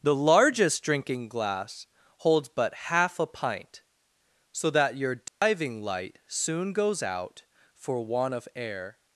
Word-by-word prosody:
The 145 0 +4
largest 160 - +6
drinking 135 -5 -2
glass 100 -4 -5 0.3
holds 155 -5 +3
but - - -1
half 175 +1 +1
a 165 - +1
pint, - - -7 0.7
so 160 - -1
that 145 -3 +3
your 135 -1 -1
diving 145 - -1
light 95 -2 -6
soon 175 +4 -2
goes 210 -2 0
out 90 -1 -6 0.3
for 125 -3 -4
want 125 +3 -1
of 120 - -7
air. 105 -6 -8
135 Hz, 140 wpm, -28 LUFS, 115-165 Hz, 0.7 s, largest